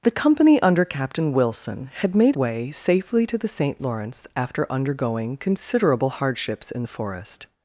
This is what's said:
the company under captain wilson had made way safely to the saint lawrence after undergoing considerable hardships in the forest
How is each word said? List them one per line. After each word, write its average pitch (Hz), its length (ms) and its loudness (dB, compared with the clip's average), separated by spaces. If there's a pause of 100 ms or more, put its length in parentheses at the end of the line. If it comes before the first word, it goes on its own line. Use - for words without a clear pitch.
the 233 80 4
company 302 520 4
under 180 200 4
captain 147 480 -2
wilson 120 640 -2
had 185 180 -2
made 247 200 6
way 123 380 -2
safely 190 540 0
to 226 120 -4
the 214 80 -4
saint 143 340 -2
lawrence 117 540 -6
after 127 380 -4
undergoing 131 640 -2
considerable 170 760 0
hardships - 640 -4
in 120 100 -4
the 120 80 -4
forest 101 580 -10 (180)